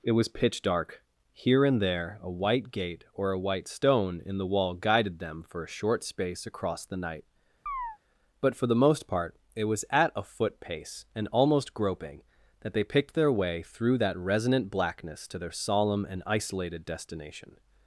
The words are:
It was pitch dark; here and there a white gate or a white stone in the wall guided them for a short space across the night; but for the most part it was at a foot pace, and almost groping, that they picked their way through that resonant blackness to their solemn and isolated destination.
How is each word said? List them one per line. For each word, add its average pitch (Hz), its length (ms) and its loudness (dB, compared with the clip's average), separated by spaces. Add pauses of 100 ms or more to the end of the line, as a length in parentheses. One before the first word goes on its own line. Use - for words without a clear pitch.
It 117 100 2
was 113 140 4
pitch - 360 -2
dark; 87 400 -2 (280)
here 131 320 4
and 139 160 4
there 90 440 -2
a 90 80 -8
white 101 400 0
gate 87 320 -6 (100)
or 98 180 -2
a 95 80 -2
white 95 280 -4
stone 101 580 2
in 98 140 -4
the 95 80 -2
wall 92 260 2
guided 101 460 2
them 82 280 -10
for 85 160 -8
a - 140 -12
short 107 260 0
space - 440 -6
across - 380 -6
the 95 120 -8
night; 82 260 -8 (1160)
but 131 160 0
for - 100 -2
the 117 160 4
most 147 260 2
part 87 280 -4 (200)
it 107 100 -2
was 107 240 -2
at 156 260 4
a 101 80 -6
foot - 380 -4
pace, - 420 -10 (100)
and 107 200 -4
almost 139 400 4
groping, 92 480 -2 (400)
that 107 100 -8
they 104 120 2
picked - 300 0
their 156 160 4
way 90 320 0
through 120 360 0
that 95 180 2
resonant 107 540 2
blackness 85 580 -2
to 98 100 -10
their 85 140 -6
solemn 101 540 2
and 95 200 -8
isolated 92 600 -2
destination. - 720 -10 (280)